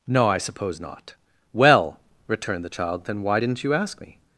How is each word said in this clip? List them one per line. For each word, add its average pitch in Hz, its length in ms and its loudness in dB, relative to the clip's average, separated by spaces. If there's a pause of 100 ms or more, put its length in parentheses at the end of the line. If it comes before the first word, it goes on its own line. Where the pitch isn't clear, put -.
"No, 123 200 4
I 98 100 2
suppose 90 420 -6
not." - 360 -16 (380)
"Well," 107 460 6 (280)
returned 104 360 -6
the 87 60 -10
child, 87 360 -6
"then 104 160 -6
why 101 180 0
didn't 123 280 -2
you 143 80 0
ask 190 300 -4
me?" - 180 -20 (200)